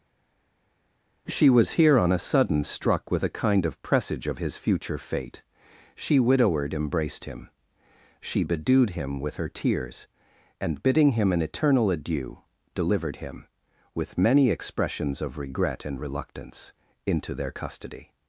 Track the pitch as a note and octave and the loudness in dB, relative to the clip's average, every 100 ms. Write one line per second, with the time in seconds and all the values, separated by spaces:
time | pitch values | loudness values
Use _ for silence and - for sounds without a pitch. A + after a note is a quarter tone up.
0 | _ _ _ _ _ _ _ _ _ _ | _ _ _ _ _ _ _ _ _ _
1 | _ _ - - C#3+ A#2+ G#2+ - D#3 C3 | _ _ -10 4 6 6 4 4 4 6
2 | F2+ F#2 - C3+ A#2+ D2+ C#2+ - A#2+ F2 | 4 2 2 0 2 0 -2 -4 0 0
3 | - E2+ F2+ - A2+ G2+ D#2+ - - C3 | 0 -2 -2 -2 0 2 0 -6 -2 -2
4 | - C#2 D2 C2+ D#2+ - - F2+ - D2+ | 0 -6 -4 -4 -4 -4 0 0 -2 -8
5 | - D2 B1 - _ _ _ - - - | -4 -6 -6 -16 _ _ _ -20 -20 -14
6 | - C#3+ A#2+ C3 A2 D#2 C#2+ D#2 D2+ E2 | 0 2 4 4 4 2 -2 -2 0 0
7 | D2+ - - B1 - _ _ _ _ _ | -2 -6 -10 -12 -14 _ _ _ _ _
8 | _ _ - G#2+ D#2+ E2 D2+ C3 A2+ E2+ | _ _ -4 -2 0 -2 2 4 2 -2
9 | C#2 C#2 D2 - D#2+ - C3 F2 B1 - | -4 -4 -4 -4 -6 -2 -2 -2 -4 -12
10 | - _ _ _ _ _ F#2 D2+ C3 C3 | -20 _ _ _ _ _ -4 0 2 4
11 | D3 A2+ G2+ F2 D#2+ - D3+ C3 G#2+ E2+ | 4 4 2 2 -2 0 2 4 2 0
12 | C#2+ D2+ B1 A1+ _ _ _ - E2+ G2 | -2 -2 -4 -12 _ _ _ -4 0 0
13 | D#2+ C2+ C#2+ C2+ - _ _ _ _ - | -2 -6 -10 -10 -18 _ _ _ _ -6
14 | D#2 - G2+ C#3 C3 E2 - - E2+ - | -4 2 4 6 4 2 -4 -2 -4 -2
15 | D2 C2+ D2 C#2 C#2 C2 E2+ C2 D2 C2 | -4 -2 -4 -6 -8 -2 -2 -2 -8 -6
16 | C#2+ C#2+ - - B1 - - _ _ _ | -6 -6 -8 -14 -14 -16 -18 _ _ _
17 | - E2+ - C2+ C#2 - C#2+ - - C#2 | -2 -2 -2 -6 -6 -6 -10 -10 -14 -14
18 | C#2 _ | -18 _